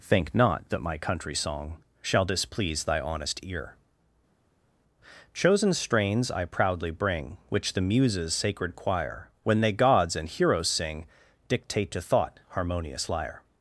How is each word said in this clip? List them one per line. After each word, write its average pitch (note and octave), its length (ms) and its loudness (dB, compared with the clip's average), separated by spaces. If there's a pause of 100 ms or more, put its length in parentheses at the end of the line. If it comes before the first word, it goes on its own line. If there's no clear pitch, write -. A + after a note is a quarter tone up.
Think F#2 340 0
not, G#2+ 340 2
that G2+ 120 -4
my D#2+ 160 -4
country D#2+ 380 -6
song D2+ 420 -6 (240)
Shall - 240 2
displease F2+ 580 -2
thy D#2 160 0
honest D2+ 440 -6
ear. F2 320 -10 (1600)
Chosen G3 400 4
strains A2 560 0
I F2+ 160 -2
proudly F2+ 440 0
bring, E2 480 -2 (120)
Which - 240 -2
the G2 80 0
Muses' G2 520 2
sacred F#2 420 -4
choir, F2 560 -4 (120)
When A2 180 4
they A2 120 4
gods G#2 420 4
and D#2 140 -4
heroes G#2+ 400 2
sing, D#2 380 -4 (420)
Dictate A2 440 -2
to F2+ 80 -2
thought' F2+ 420 0 (100)
harmonious F2 600 -4
lyre. D#2+ 340 -6 (180)